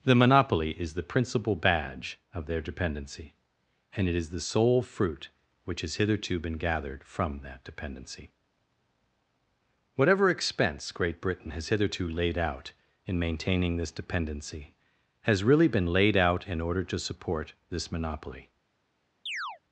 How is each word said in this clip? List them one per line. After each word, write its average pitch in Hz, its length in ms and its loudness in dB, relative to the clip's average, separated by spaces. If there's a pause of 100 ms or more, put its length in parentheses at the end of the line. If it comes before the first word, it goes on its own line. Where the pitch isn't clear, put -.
The 127 120 6
monopoly 123 560 6
is 80 240 -6
the 87 80 -4
principal 117 520 0
badge 73 640 0 (140)
of 80 140 -6
their 82 140 -2
dependency, 76 760 -6 (600)
and 95 140 0
it 85 60 0
is 82 160 -2
the 87 80 -6
sole 120 420 2
fruit 87 480 -4 (340)
which 87 180 -6
has 85 160 -8
hitherto 104 420 0
been 80 180 -6
gathered 78 460 -4
from 76 380 -4
that 67 220 -14
dependency. 67 680 -12 (1600)
Whatever 185 360 4
expense - 600 -2
Great 85 300 -2
Britain 90 300 -4
has 78 160 -8
hitherto 98 420 0
laid 85 260 0
out 78 360 -4 (340)
in 90 140 -2
maintaining 85 580 0
this 82 140 -4
dependency, 76 840 -6 (480)
has 98 220 2
really 151 240 6
been 101 200 2
laid 98 300 4
out 87 300 4
in 85 140 -2
order 85 220 -2
to 92 140 -4
support - 560 -6 (160)
this - 220 -6
monopoly. 78 600 -6 (1200)